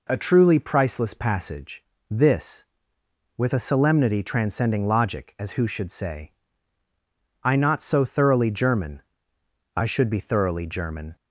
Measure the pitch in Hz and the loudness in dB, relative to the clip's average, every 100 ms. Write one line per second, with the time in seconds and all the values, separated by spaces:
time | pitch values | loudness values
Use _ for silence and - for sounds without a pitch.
0 | - 131 - 180 180 156 - 143 135 - | -4 -6 4 6 6 4 2 0 0 0
1 | 113 - 117 98 - 73 69 - _ _ | -4 -2 -2 -2 -4 -10 -12 -20 _ _
2 | _ 110 147 98 - - _ _ _ _ | _ 2 4 4 -4 -14 _ _ _ _
3 | _ _ _ - 123 127 - 135 147 156 | _ _ _ -4 -2 0 0 2 4 4
4 | 123 104 98 123 107 - 117 107 101 110 | 2 0 -2 -2 -2 -2 -2 0 0 0
5 | 113 73 - - 101 - 113 - 92 - | 0 -4 -14 -12 -8 -4 -4 -4 -8 -6
6 | 92 76 78 _ _ _ _ _ _ _ | -8 -8 -14 _ _ _ _ _ _ _
7 | _ _ _ _ 127 135 147 156 - 147 | _ _ _ _ 0 2 2 0 0 0
8 | 131 - 139 127 117 104 127 117 78 71 | 0 2 2 2 0 0 0 0 -4 -10
9 | _ _ _ _ _ _ _ - 117 - | _ _ _ _ _ _ _ -4 -2 0
10 | 117 104 - 107 95 85 85 90 82 80 | 0 -2 -2 0 0 -2 -6 -6 -6 -8
11 | 78 80 _ | -12 -16 _